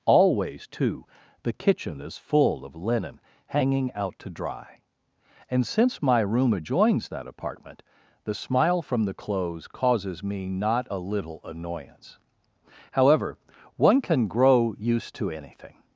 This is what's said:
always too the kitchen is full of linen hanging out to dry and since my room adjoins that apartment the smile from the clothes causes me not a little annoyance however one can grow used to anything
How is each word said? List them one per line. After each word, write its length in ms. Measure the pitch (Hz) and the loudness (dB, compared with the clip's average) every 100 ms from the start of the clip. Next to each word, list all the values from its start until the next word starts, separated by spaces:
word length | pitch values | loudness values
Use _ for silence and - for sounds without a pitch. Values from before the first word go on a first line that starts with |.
always 600 | - 135 190 113 87 71 - | 6 6 6 4 -2 -6 -16
too 380 | - 131 71 - - _ _ | -2 0 0 -10 -20 _ _
the 100 | 120 | -6
kitchen 480 | - - 190 - 143 | 0 0 0 -4 -8
is 160 | 147 - | -12 -14
full 480 | _ 151 127 71 | _ 2 4 0
of 100 | 67 | -8
linen 440 | 80 98 120 80 65 _ _ _ | -6 -2 -2 -2 -10 _ _ _
hanging 440 | 143 135 135 131 | 0 0 0 -2
out 240 | 104 98 - | -4 -6 -6
to 100 | 104 | -14
dry 520 | 85 80 62 - - _ _ _ _ _ _ - | -8 -8 -8 -14 -20 _ _ _ _ _ _ -4
and 160 | 127 | -2
since 360 | 117 - 247 - | 0 2 2 2
my 200 | 139 120 | 2 2
room 320 | 101 117 131 | 2 2 2
adjoins 560 | 98 78 139 226 151 - | 0 0 2 2 2 -2
that 180 | 73 64 | -10 -10
apartment 560 | - 76 50 - - _ _ _ _ | -8 -8 -8 -16 -20 _ _ _ _
the 100 | - | -8
smile 480 | 104 - 131 160 180 | -8 -2 0 2 0
from 220 | - 117 | -2 -2
the 100 | 101 | -2
clothes 540 | 92 - 98 90 85 - | -4 -4 -2 -2 -6 -12
causes 560 | - 127 117 95 82 | -2 0 0 -2 -6
me 240 | 98 101 95 | -6 -6 -4
not 400 | 92 104 120 127 | -2 0 -2 -2
a 100 | 98 | -6
little 420 | 90 104 82 78 | -2 -4 -4 -10
annoyance 760 | 90 82 85 85 64 - - - _ _ _ _ _ - - | -12 -10 -6 -8 -10 -20 -20 -20 _ _ _ _ _ -20 -6
however 460 | - 131 151 87 67 _ - - - | 2 4 4 0 -8 _ -20 -20 2
one 240 | 143 254 | 4 4
can 260 | - 147 104 | 2 0 2
grow 480 | 110 131 127 117 - | 4 4 6 2 -2
used 360 | 113 117 - | 0 0 -2
to 160 | - 98 | -6 -6
anything 520 | 80 71 - - _ _ | -6 -12 -18 -20 _ _